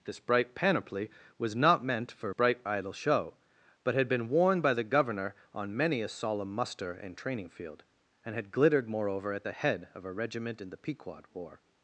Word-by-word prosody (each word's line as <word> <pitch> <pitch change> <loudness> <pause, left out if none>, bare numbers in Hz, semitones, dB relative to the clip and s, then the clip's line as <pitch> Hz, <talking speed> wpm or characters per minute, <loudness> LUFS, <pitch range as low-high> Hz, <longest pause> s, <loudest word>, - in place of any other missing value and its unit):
This - - -9
bright 125 0 +2
panoply 130 - +1 0.3
was 115 -2 -3
not 160 +4 +7
meant 120 -2 -2
for 95 - -7
bright 120 +4 +2
idle 100 -2 -3
show, - - +1 0.5
but 125 - +1
had 135 -1 +3
been 120 -3 0
worn 180 +6 +5
by 140 -5 +4
the 120 0 -1
Governor 105 -6 +1 0.2
on 100 0 -6
many 150 -4 +2
a 105 - -4
solemn 105 -3 -4
muster 120 -6 -4
and 90 0 -13
training 120 -9 -6
field, - - -14 0.4
and 115 - -8
had 105 -4 -6
glittered, 140 -3 +5
moreover, 100 -2 -2
at 100 0 -6
the - - -4
head 115 -12 -1
of 95 - -14
a 95 - -8
regiment 115 +2 -5
in 95 -2 -11
the - - -12
Pequod - - -10
war. - - -12
115 Hz, 200 wpm, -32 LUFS, 100-130 Hz, 0.5 s, not